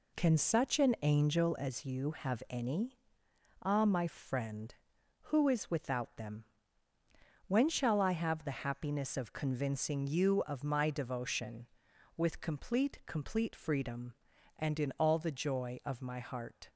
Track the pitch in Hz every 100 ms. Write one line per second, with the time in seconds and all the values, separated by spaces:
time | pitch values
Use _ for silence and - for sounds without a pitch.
0 | _ - 170 160 - 226 269 - 269 226
1 | 147 147 147 165 170 - 135 123 135 131
2 | 139 151 135 117 - 120 120 160 247 _
3 | _ _ _ _ _ - 190 208 220 185
4 | 170 - - 131 110 107 110 - _ _
5 | _ _ - 311 285 247 - 165 - 123
6 | 117 - 110 107 - _ _ _ _ _
7 | _ - - _ - 196 302 - 254 208
8 | 190 170 165 160 147 127 143 135 147 147
9 | 135 - 117 - 139 123 139 139 - 143
10 | 139 160 190 196 165 139 147 147 151 147
11 | 120 123 127 - 117 117 120 _ _ _
12 | - - 165 - - 147 - 240 277 -
13 | - 156 - 220 226 - - 143 131 120
14 | 123 - _ _ _ - 156 151 143 -
15 | 156 160 165 139 147 131 123 123 131 123
16 | 127 123 - 127 120 - -